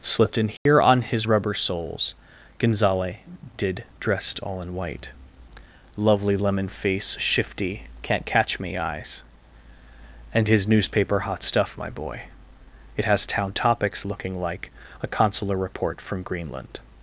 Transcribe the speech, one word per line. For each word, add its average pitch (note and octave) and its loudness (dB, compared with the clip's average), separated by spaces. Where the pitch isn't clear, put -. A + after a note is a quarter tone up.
Slipped - 2
in G#2+ 2
here C#3+ 4
on B2+ 6
his A2 -2
rubber G#2+ 2
soles, E2+ -4
Gonzale G2+ 2
did F#2+ -2
dressed - -2
all F#2+ -6
in F2+ -8
white F2+ -6
lovely G2+ 4
lemon G2 0
face - 0
shifty, - -2
can't - 0
catch - 0
me F2+ -6
eyes. D#2+ -4
And A2 4
his G#2 4
newspaper G2+ 4
hot - -4
stuff, - 0
my E2 -8
boy. C2+ -8
It - -2
has G#2 2
Town G2 -2
Topics - 0
looking F#2+ -6
like F2 -6
a - -6
consular G2+ 0
report F#2 -4
from F#2 -6
Greenland." D#2+ -8